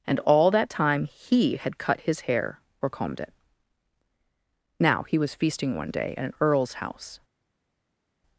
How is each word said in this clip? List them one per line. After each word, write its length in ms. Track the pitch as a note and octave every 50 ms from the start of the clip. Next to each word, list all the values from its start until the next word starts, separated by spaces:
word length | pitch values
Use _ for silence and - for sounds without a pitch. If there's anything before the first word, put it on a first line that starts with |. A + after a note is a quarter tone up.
| _
And 140 | - C#3 -
all 300 | - - D3+ D3+ D#3+ F#3
that 180 | G3 G#3+ - -
time 360 | - - D#3 D3 D3 C#3+ D3+
he 520 | D3 - - - - B3 B3 G3+ B2+ -
had 200 | - - B2+ -
cut 240 | - - - - -
his 200 | - - D#3 -
hair 380 | - - B2 A2+ - G#1 - _ _ _ _ _
or 80 | -
combed 320 | C3+ - - A2+ D2+ C2 -
it. 140 | C#2 - _ _ _ _ _ _ _ _ _ _ _ _ _ _ _ _ _ _ _ _ _ _ _ _ _ _ _ _ _ _
Now 240 | E3+ D#3 A#2 - -
he 160 | - - D#3
was 160 | D3 C#3+ -
feasting 400 | - D#3+ D#3+ - - D3+ C3+ A2+
one 160 | D#2 C#2 -
day 240 | - - A1+ - -
at 80 | - C3
an 80 | B2 - _
earl's 360 | D3+ D3+ D3 C#3 B2+ B2+ -
house. 440 | - - - - - - - - - _ _ _ _ _ _ _ _ _ _ _ _ _ _ _ _ _ _ _ _ _ _ _